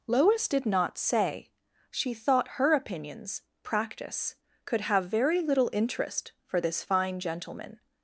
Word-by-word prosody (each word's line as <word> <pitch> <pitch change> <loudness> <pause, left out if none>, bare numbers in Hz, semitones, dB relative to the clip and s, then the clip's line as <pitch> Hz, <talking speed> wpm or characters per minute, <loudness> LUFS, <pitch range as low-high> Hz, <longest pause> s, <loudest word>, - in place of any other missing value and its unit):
Lois 355 - +5
did 275 -2 0
not 190 -4 +1
say; - - +2 0.4
she 250 -3 -1
thought 250 +3 +1
her 285 +4 +4
opinions, 195 - -3 0.2
practice, 215 0 -2 0.3
could 230 -3 -1
have 200 -3 +2
very 260 - +2
little 275 -6 +2
interest 220 +4 -2
for 180 - 0
this 165 -1 0
fine 185 -1 0
gentleman. 170 -1 -7
220 Hz, 135 wpm, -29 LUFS, 185-270 Hz, 0.4 s, Lois